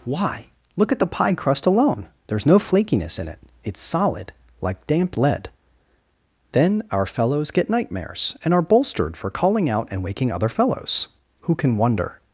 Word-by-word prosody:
Why, - - -3 0.3
look 210 - +2
at 270 - +1
the 195 - +2
pie 180 - +1
crust 140 -5 -1
alone. 235 +10 +3 0.2
There's 105 -1 -3
no 180 +7 +8
flakiness 200 +1 0
in - - -6
it. - - -13 0.2
It's - - -7
solid, - - 0 0.3
like 95 +6 -5
damp 175 +4 0
lead. 145 +1 +1 1.0
Then 190 - +3
our 95 0 0
fellows 140 +9 -1
get 180 +3 0
nightmares, 235 +1 -2
and 170 +2 +2
are 180 - +5
bolstered 195 - +2
for 95 - -6
calling 180 - +1
out 110 +1 -1
and 95 -1 -5
waking 115 +6 -2
other 110 0 -1
fellows. - - +1 0.3
Who 165 -1 0
can 125 -8 +1
wonder! 115 0 0
150 Hz, 170 wpm, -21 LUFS, -, 1.0 s, no